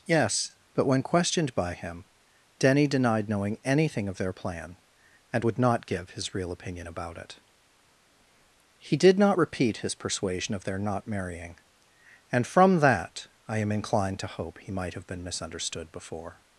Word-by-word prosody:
"Yes; - - +2 0.2
but - - +1
when 135 -1 +3
questioned 170 -3 +2
by 90 -5 -3
him, 85 0 -12 0.5
Denny 140 +2 +5
denied 120 -6 +1
knowing 105 +1 -2
anything 135 -5 +1
of 95 - -9
their 95 -2 -3
plan, 90 -2 -10 0.5
and 115 0 -1
would 115 +2 0
not 120 -2 +2
give 95 -2 -6
his 95 -1 -7
real 90 -3 -5
opinion 90 -1 -11
about 85 0 -10
it. - - -15 1.4
He 160 - -2
did 185 +5 +8
not 200 -3 +5
repeat 140 - +1
his - - -4
persuasion 90 +2 -3
of 100 -3 -7
their 95 -2 -5
not 100 0 -4
marrying, 90 -5 -8 0.7
and 120 -1 +1
from 185 -2 +6
that 140 -3 +2 0.2
I 110 -1 -3
am 105 -1 -1
inclined 100 -2 -1
to - - -6
hope - - -10
he - - -15
might 90 -3 -6
have 95 - -13
been 90 -2 -10
misunderstood 85 -2 -6
before." - - -13
100 Hz, 165 wpm, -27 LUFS, 90-130 Hz, 1.4 s, did